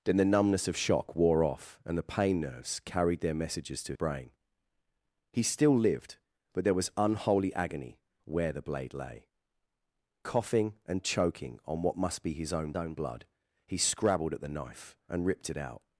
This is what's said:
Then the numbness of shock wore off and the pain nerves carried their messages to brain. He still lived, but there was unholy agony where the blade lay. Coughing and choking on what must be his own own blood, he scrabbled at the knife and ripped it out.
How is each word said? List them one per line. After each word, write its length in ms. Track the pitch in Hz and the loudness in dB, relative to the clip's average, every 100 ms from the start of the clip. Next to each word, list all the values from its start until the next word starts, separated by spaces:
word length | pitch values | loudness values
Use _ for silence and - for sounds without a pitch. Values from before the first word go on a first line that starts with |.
Then 140 | - 95 | 4 4
the 80 | |
numbness 420 | 98 101 101 95 - | 6 6 4 2 0
of 100 | 85 | -2
shock 380 | - 80 - | 2 0 0
wore 280 | 82 85 80 | 4 6 6
off 360 | 80 67 - - | 4 0 -12 -14
and 120 | - 85 | -6 -4
the 60 | |
pain 360 | - - 98 92 | -2 0 2 2
nerves 400 | 73 62 - - | -2 -8 -10 -10
carried 420 | - 90 87 85 | -4 0 2 2
their 140 | 85 | -2
messages 480 | 80 80 85 73 69 | -2 -4 -6 -8 -10
to 100 | - | -8
brain. 380 | 69 80 69 60 _ _ _ _ _ _ _ _ _ _ | -4 -4 -4 -10 _ _ _ _ _ _ _ _ _ _
He 120 | 123 | -2
still 340 | 113 - 151 131 | -2 4 4 6
lived, 400 | 110 65 - - _ _ _ | 4 2 -6 -20 _ _ _
but 120 | - | -2
there 80 | 95 | 2
was 180 | 92 90 - | 2 0 0
unholy 560 | 107 107 - 98 95 | 0 2 2 2 2
agony 460 | - 87 80 62 - _ _ | -2 -4 -6 -12 -18 _ _
where 300 | - 82 82 | -6 -2 -2
the 100 | 71 | -4
blade 320 | 76 71 64 | -6 -8 -8
lay. 320 | 67 65 60 _ _ _ _ _ _ _ _ _ _ | -10 -12 -14 _ _ _ _ _ _ _ _ _ _
Coughing 560 | - 120 - 117 107 104 - | -2 -2 2 0 0 -4 -4
and 160 | 92 | -4
choking 560 | - - 87 - 67 58 | 0 2 2 0 -12 -12
on 180 | - 82 | -6 0
what 140 | 87 - | 0 0
must 260 | 90 - | -4 -4
be 100 | 90 | -8
his 200 | 78 78 | -6 -4
own 200 | 80 78 85 | -4 -4 -6
own 180 | 82 | -6
blood, 320 | 78 71 58 - _ _ _ _ | -6 -6 -8 -16 _ _ _ _
he 120 | 90 | -2
scrabbled 560 | - - 104 92 80 | -2 2 2 2 0
at 80 | - | -4
the 60 | 73 | -6
knife 480 | 76 65 - - _ _ | -8 -10 -14 -20 _ _
and 180 | 87 87 | -2 -2
ripped 240 | 92 - | -2 -6
it 80 | 76 | -8
out. 240 | 69 57 _ | -8 -12 _